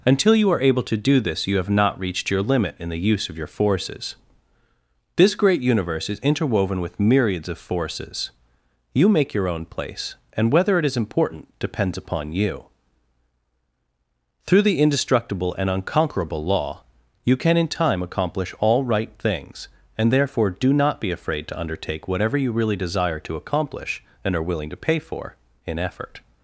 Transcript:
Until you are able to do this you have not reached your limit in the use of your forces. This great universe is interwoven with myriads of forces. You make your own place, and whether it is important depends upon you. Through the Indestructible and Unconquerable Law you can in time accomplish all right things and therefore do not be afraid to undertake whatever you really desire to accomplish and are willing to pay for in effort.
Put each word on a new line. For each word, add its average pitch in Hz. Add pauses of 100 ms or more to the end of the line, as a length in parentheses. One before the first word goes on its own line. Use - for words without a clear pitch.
Until 135
you 214
are 156
able 127
to -
do 135
this 90
you 98
have 92
not 101
reached 92
your 98
limit 110
in 85
the 85
use 101
of 80
your 78
forces. - (1000)
This 202
great 185
universe 92
is 104
interwoven 110
with 85
myriads 104
of 85
forces. - (600)
You 151
make 175
your 95
own 82
place, - (180)
and 113
whether 180
it 156
is 135
important 110 (120)
depends 95
upon 76
you. 87 (1800)
Through 196
the 190
Indestructible 120
and 95
Unconquerable 95
Law 78 (400)
you 127
can 165
in 170
time 127
accomplish 90
all 113
right 113
things - (280)
and 113
therefore 131
do 127
not 143
be 98
afraid 78
to -
undertake 80
whatever 104
you 135
really 110
desire 90
to -
accomplish - (200)
and 190
are 82
willing 80
to 78
pay 160
for - (300)
in 80
effort. - (220)